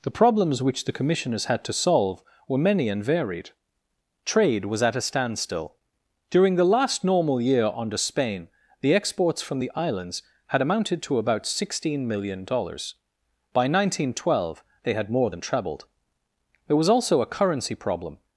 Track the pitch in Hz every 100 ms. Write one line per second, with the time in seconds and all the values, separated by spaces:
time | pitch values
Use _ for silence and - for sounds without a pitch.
0 | 139 - 214 214 175 123 131 - - -
1 | 139 165 127 110 - 117 - - 180 156
2 | 95 90 _ _ - 135 180 202 117 101
3 | 107 170 120 87 - _ _ _ _ _
4 | _ _ - 220 190 107 101 110 120 127
5 | - 139 123 107 - 87 78 _ _ _
6 | _ _ _ 180 190 180 180 202 269 -
7 | 185 185 160 127 120 131 107 - 113 101
8 | - - 123 95 85 _ _ _ 135 196
9 | 202 - 175 - - 135 131 151 170 101
10 | 90 - _ _ _ 135 135 214 202 170
11 | - 131 113 110 - - 202 - 160 143
12 | 123 104 101 95 92 127 87 - - -
13 | _ _ _ _ _ 127 127 175 202 185
14 | 139 117 175 131 85 78 _ _ - 107
15 | 104 123 117 87 - 131 90 73 - _
16 | _ _ _ _ _ _ _ 151 160 240
17 | - 156 110 - 196 143 - 110 - 85
18 | 82 71 _